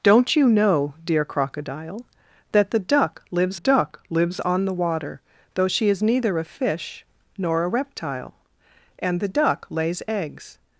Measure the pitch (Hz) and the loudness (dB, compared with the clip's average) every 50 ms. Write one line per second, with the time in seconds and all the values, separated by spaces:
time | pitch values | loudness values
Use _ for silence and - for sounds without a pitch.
0 | - 202 208 233 247 - - 302 285 247 226 202 214 208 175 147 143 147 139 160 | 6 8 6 6 6 4 2 4 4 6 4 4 4 4 2 2 0 -2 -6 -12
1 | 165 165 160 156 151 - - 151 135 131 - - 160 139 135 151 160 160 185 240 | -4 -2 0 0 0 -2 -2 -2 -2 -2 -4 -10 -8 -8 -10 -10 -10 -10 -12 -12
2 | 247 _ _ _ _ _ _ _ _ _ - 208 202 - - 214 180 - 285 294 | -14 _ _ _ _ _ _ _ _ _ 2 2 2 2 0 -4 0 0 2 2
3 | 196 156 _ - _ _ 180 175 180 185 190 - _ 262 277 226 151 - - - | 2 0 _ -14 _ _ -2 0 0 0 -2 -2 _ 2 2 2 2 -2 -8 -20
4 | _ _ 165 165 170 175 180 - - 180 180 185 196 190 185 175 175 170 165 160 | _ _ 0 0 0 0 -2 -4 -2 -2 0 0 -2 -2 -2 -2 -2 -2 -2 -4
5 | 147 147 147 139 _ _ _ _ _ _ _ - 185 190 - - 226 208 202 175 | -6 -8 -12 -14 _ _ _ _ _ _ _ -2 -2 0 0 0 0 0 2 2
6 | 208 214 240 262 226 214 180 160 165 - - - 269 208 156 175 - - - - | 2 0 2 2 0 0 -2 -2 -4 -6 -6 -4 -2 -2 -2 -2 -6 -14 -16 -18
7 | _ _ _ _ _ _ _ - 185 170 165 165 170 180 202 247 277 _ _ - | _ _ _ _ _ _ _ -4 -2 0 0 0 0 0 -2 -2 -4 _ _ -8
8 | - 147 135 127 123 - _ _ _ _ _ _ _ _ _ _ _ _ _ - | -6 -6 -6 -6 -8 -12 _ _ _ _ _ _ _ _ _ _ _ _ _ -6
9 | - 185 175 175 202 190 190 285 302 208 143 - - _ 160 160 160 165 180 - | -4 -2 -2 -2 -2 -2 0 2 2 2 0 -2 -6 _ -4 -2 -2 -2 -4 -4
10 | - - 220 208 170 147 135 - - - - _ _ _ _ | -6 -4 -4 -4 -4 -6 -10 -14 -20 -20 -20 _ _ _ _